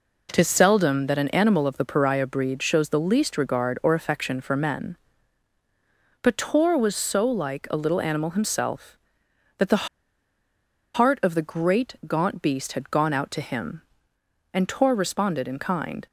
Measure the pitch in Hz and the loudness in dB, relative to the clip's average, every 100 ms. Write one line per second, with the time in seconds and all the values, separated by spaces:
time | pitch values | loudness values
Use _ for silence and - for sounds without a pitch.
0 | _ _ - - 170 - 185 214 160 139 | _ _ -2 0 2 6 6 6 4 0
1 | 139 143 143 175 214 180 143 - 135 151 | 0 0 0 2 4 4 2 -2 -2 2
2 | 139 135 135 135 131 135 - 160 151 151 | 2 2 0 -2 -2 -2 0 2 2 -2
3 | 170 247 302 - 135 123 123 123 160 160 | 2 0 0 -2 -2 0 -2 0 0 0
4 | - 147 - 131 - 139 156 135 - 175 | 0 -4 -4 -6 -4 -2 -2 -4 -8 -12
5 | _ _ _ _ _ _ _ _ _ _ | _ _ _ _ _ _ _ _ _ _
6 | _ _ 247 - - 302 330 330 214 - | _ _ 0 0 0 4 4 4 0 -2
7 | - 196 240 226 143 139 - 156 151 175 | -2 0 0 -2 -4 -6 -6 -4 0 -2
8 | 156 151 156 180 214 - 120 117 - _ | -2 -2 -2 -2 -2 -2 -4 -6 -14 _
9 | _ _ _ _ _ _ 196 202 - _ | _ _ _ _ _ _ 0 2 0 _
10 | _ _ _ _ _ _ _ _ _ - | _ _ _ _ _ _ _ _ _ 2
11 | 247 277 190 165 156 165 170 202 262 - | 2 2 0 -2 -4 -2 2 0 -2 -12
12 | 156 160 185 - 160 135 - - 139 151 | -4 -2 -2 -2 -2 -2 -4 -8 -2 0
13 | 156 139 143 - - 123 85 165 _ _ | 2 0 -4 -8 -6 -6 -6 -12 _ _
14 | _ _ _ _ _ 190 185 - 269 233 | _ _ _ _ _ -4 -2 2 2 4
15 | 175 - 202 147 127 135 - 175 82 76 | -2 0 0 -2 -4 -6 -4 -2 -4 -8
16 | - | -12